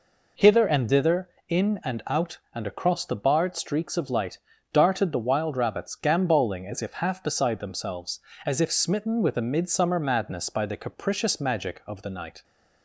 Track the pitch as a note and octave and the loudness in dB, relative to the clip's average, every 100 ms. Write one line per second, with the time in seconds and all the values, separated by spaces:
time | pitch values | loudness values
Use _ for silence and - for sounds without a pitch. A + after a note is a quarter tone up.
0 | _ _ _ - G3+ G#3+ G3+ C#3+ A2+ C#3 | _ _ _ 6 6 8 4 2 4 4
1 | D3 F3+ F3+ _ _ E3+ G3+ G#3 C3+ A#2+ | 4 0 -4 _ _ 0 2 0 -4 -6
2 | - D3 E3+ - _ A#2 G2+ - F3 - | -2 -2 -2 -8 _ -8 -8 0 0 0
3 | - A2 C3+ D3+ F3+ - - D3 E3+ - | -4 0 2 2 0 -4 -2 -4 -2 -4
4 | C3+ A#2+ F#2 - _ _ _ D3 F3 F#3 | -2 -2 -2 -10 _ _ _ 4 4 2
5 | F#3 C#3 A2+ C#3 D#3+ C3 A#2 F#2+ - - | 0 0 0 0 0 0 0 -2 -8 -4
6 | D3 F3 F3+ D#3 A#2 F#2 F#2 - A2 - | 0 0 2 2 2 -2 -6 -6 -8 -4
7 | F3+ F3+ - - B2+ A2 G2 F#2 G#2+ F2+ | -6 -4 -4 0 -2 -2 -6 -6 -6 -8
8 | F2+ - _ - - C3 D#3+ - - G#3 | -8 -12 _ -10 -4 -2 0 0 0 0
9 | A3 A#3 F3 A#2+ A#2 D3 F3 - F3 F3+ | 0 0 0 0 0 -2 -2 0 0 0
10 | C#3+ A#2+ G#2+ F2+ - - G#2 G#2 - - | 0 -2 -2 -6 -4 -4 -4 -6 -8 -6
11 | - G3+ A3+ - C3+ A2 F#2 - - G2+ | -4 -2 -2 -2 -2 -2 -6 -10 -14 -12
12 | G2+ F#2 E2 - _ _ _ _ | -10 -10 -12 -14 _ _ _ _